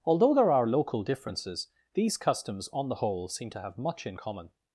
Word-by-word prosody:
Although 170 - +6
there 265 -4 +7
are 125 -2 +6
local 120 -2 +1
differences, 100 -9 -4 0.3
these 205 +2 +2
customs, 95 -1 -2
on 135 -1 -3
the 125 - -2
whole, 90 -3 -2
seem 115 +4 -6
to - - -10
have 100 -1 -10
much 165 +6 -4
in 95 - -7
common. 95 -2 -10
120 Hz, 205 wpm, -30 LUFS, 100-165 Hz, 0.3 s, there